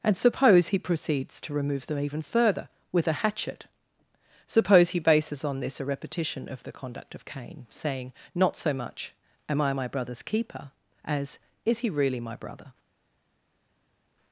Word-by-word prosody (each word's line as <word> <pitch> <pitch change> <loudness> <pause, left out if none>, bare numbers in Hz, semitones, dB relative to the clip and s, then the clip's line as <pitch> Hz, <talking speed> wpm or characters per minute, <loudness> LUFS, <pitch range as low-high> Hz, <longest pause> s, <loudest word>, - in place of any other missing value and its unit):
And 210 -4 +3
suppose 220 -8 +6
he 195 - +1
proceeds 155 -6 -2
to 150 - -7
remove 140 -2 -2
them 150 +1 -3
even 145 +2 -3
further 230 +5 +2 0.2
with 175 -2 +1
a 155 -2 +1
hatchet; 215 0 -2 0.8
suppose 195 -6 +7
he 175 - -1
bases 155 -3 +3
on 140 -2 -2
this 130 0 -4
a 135 - -4
repetition 140 +1 -4
of 130 -1 -10
the - - -10
conduct 130 0 -11
of - - -15
Cain, 135 -1 -12
saying 130 -3 -5 0.2
not 185 +1 +3
so 150 - -1
much 130 -3 -7 0.3
"Am 150 0 0
I 140 -2 +2
my 135 -2 -3
brother's 125 -2 -5
keeper?" 215 -10 -4 0.3
as 140 -2 -3 0.3
"Is 230 0 +2
he 230 -3 -1
really 135 -5 0
my 115 0 -7
brother?" - - -13
150 Hz, 165 wpm, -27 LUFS, 135-180 Hz, 0.8 s, suppose